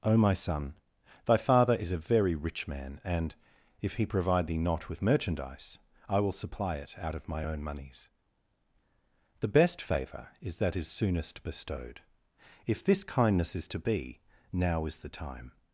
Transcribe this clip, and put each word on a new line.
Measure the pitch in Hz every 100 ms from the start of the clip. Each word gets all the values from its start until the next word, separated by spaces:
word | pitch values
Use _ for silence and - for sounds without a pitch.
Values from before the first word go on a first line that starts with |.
"O | 110 113
my | 104
son, | 92 - 76 71 - _ _ _ -
thy | - 113
father | - 127 120
is | 120 95
a | 87
very | - 117 95
rich | 80 80 - -
man | 69 67 71
and, | 92 87 80 - _ _ _ _
if | 101
he | -
provide | 107 98 90 90 82
thee | 80
not | 85 80 -
with | -
merchandise, | 98 143 - 71 65 67 - - _ _ -
I | 101
will | 101
supply | - 98 - 95 76
it | 80 -
out | 82
of | 76 -
my | 78
own | 78 78
monies." | 73 71 69 - - _ _ _ _ _ _ _ _ _ _ _ _ _
"The | 107
best | 147 175 -
favour | - 73 65 - - _
is | - 82
that | 101
is | 92 80
soonest | - 104 87 - -
bestowed; | - - - 69 62 - _ _ _ _ - -
if | - 107
this | - 196
kindness | - - 113 92 82
is | 90 -
to | 85
be, | - 101 64 - _ _ _
now | 90 90 82
is | 80 -
the | 73
time." | - 76 64 62 _ _